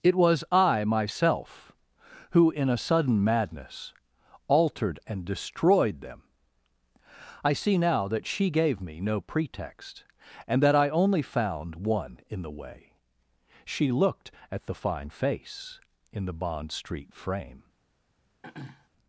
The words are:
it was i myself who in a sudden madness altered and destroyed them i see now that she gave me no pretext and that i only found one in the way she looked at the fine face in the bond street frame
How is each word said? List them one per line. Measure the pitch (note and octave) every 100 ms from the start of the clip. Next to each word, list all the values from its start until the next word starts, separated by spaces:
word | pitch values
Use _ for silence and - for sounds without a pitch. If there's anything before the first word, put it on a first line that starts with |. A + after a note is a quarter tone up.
it | F3+
was | F3+ E3+ E3 -
i | F#3 F#3 A2+
myself | G#2+ A2 G#2+ - E3 G#2 - - - _ _ _ - - -
who | E3+ E3
in | D3+ C3+
a | A#2+
sudden | - E3 C#3+ A2
madness | G2+ A#2 G2 D#2+ C2 - - _ _ _ _ - -
altered | D3 E3 - G#2 D#2
and | - G2+
destroyed | F2+ G2 - - E3 G3 A#2+ D2+
them | B2 A#2+ _ _ _ _ _ _ _ _ _ - - -
i | C#3+
see | D3 G#3 F#3
now | E3+ C3 G2
that | A2
she | - - G3
gave | D#3 D#3+ G#2
me | F2+ D#2
no | G2+ G#2+
pretext | - D#3 D#3+ - D#2 - - - _ _ - - -
and | B2
that | C#3+
i | C#3+ C#3+
only | D#3+ G3 F#3+
found | C#3 B2+ G#2+ D#2 E2
one | E2 G2+ G#2+ - - _
in | G2+
the | E2
way | D2+ C2+ - _ _ _ _ _ _ _ -
she | - - C#3
looked | B2 F#3 - - - -
at | G2
the | -
fine | F#2 G2+ D#2 D2
face | - C3+ B2 - - - - _ _ _
in | G#2+
the | F#2
bond | D#2+ F2 D#2+ D2+
street | - - D#2+ C#2+
frame | - - F#2+ - C2 _ _ _ _ _ _ _ _ - - B2+ - _ _